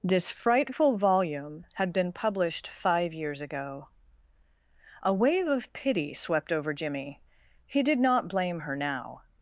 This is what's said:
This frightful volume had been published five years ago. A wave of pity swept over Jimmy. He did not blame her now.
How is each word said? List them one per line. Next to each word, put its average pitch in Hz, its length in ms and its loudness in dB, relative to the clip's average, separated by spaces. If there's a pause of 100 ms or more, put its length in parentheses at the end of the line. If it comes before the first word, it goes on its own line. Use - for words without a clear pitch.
This 185 280 2
frightful 262 640 2
volume 170 640 2 (120)
had 185 180 0
been 180 180 2
published 190 560 -2
five 170 460 0
years 151 260 -6
ago. 139 500 -8 (1120)
A 196 100 2
wave 311 360 2
of 277 240 -2
pity 175 420 -2
swept - 380 -2
over 151 200 -2
Jimmy. 143 480 -6 (460)
He 277 160 0
did 277 160 2
not 247 300 4
blame 180 320 -2
her 147 160 -6
now. 131 480 -6 (180)